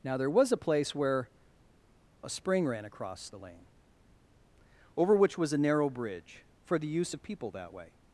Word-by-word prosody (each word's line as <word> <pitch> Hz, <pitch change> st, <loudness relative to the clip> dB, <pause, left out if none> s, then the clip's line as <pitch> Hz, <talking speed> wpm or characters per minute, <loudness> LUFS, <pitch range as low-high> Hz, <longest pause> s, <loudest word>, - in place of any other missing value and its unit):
Now, 130 Hz, -1 st, -3 dB
there 130 Hz, +1 st, 0 dB
was 260 Hz, -, +5 dB
a 235 Hz, -, +4 dB
place 145 Hz, -3 st, 0 dB
where 135 Hz, -4 st, 0 dB, 0.9 s
a -, -, -11 dB
spring 190 Hz, -3 st, 0 dB
ran 115 Hz, -5 st, -4 dB
across 100 Hz, -2 st, -11 dB
the 105 Hz, -, -18 dB
lane, 90 Hz, -3 st, -19 dB, 1.3 s
over 175 Hz, +6 st, +6 dB
which 200 Hz, -2 st, +5 dB
was 165 Hz, -4 st, 0 dB
a 150 Hz, -, +1 dB
narrow 145 Hz, 0 st, +3 dB
bridge 120 Hz, -, -10 dB, 0.2 s
for 170 Hz, -2 st, 0 dB
the 150 Hz, -, -6 dB
use 165 Hz, +2 st, -2 dB
of 160 Hz, -, -11 dB
people 210 Hz, -, -9 dB
that -, -, -12 dB
way. -, -, -17 dB
145 Hz, 185 wpm, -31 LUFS, 125-170 Hz, 1.3 s, over